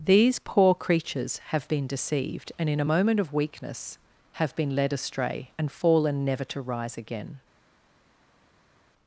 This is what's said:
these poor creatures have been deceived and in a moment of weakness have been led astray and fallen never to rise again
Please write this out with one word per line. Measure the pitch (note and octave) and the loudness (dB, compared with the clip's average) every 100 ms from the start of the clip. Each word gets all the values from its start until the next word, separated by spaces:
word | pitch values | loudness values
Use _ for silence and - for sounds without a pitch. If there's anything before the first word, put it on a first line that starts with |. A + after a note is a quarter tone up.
these | D#3+ G3 A#3+ - | 6 6 6 2
poor | - - F#3+ | 0 6 6
creatures | F3+ - E3 - - B2+ - - | 4 2 0 0 -6 -6 -8 -2
have | D3+ - | -4 0
been | D3+ | -2
deceived | C3+ - - D3 C3 - - - | -2 -4 -2 -2 -2 -6 -12 -4
and | D#3 | -2
in | D3 | 0
a | |
moment | D3 E3 G#3 A3 | 2 2 2 0
of | D#3+ | 0
weakness | D3 D3+ - A2+ - - - _ _ _ | -2 -2 -6 -12 -12 -14 -18 _ _ _
have | - D#3 | -2 -2
been | - D3 C#3 | 0 -2 0
led | C#3 | 0
astray | C#3 - - B2+ - C3 - | -2 -4 -4 -4 -4 -10 -6
and | D3 | -6
fallen | - E3+ D#3+ D3+ C#3+ C#3 | 0 4 4 2 0 -2
never | C3 | -2
to | C3+ C#3+ | -4 -6
rise | B2+ A#2+ A#2 - | -6 -6 -6 -10
again | A2 A2 G#2 C3+ _ _ _ _ _ _ _ _ _ _ _ _ _ _ _ _ | -10 -10 -10 -14 _ _ _ _ _ _ _ _ _ _ _ _ _ _ _ _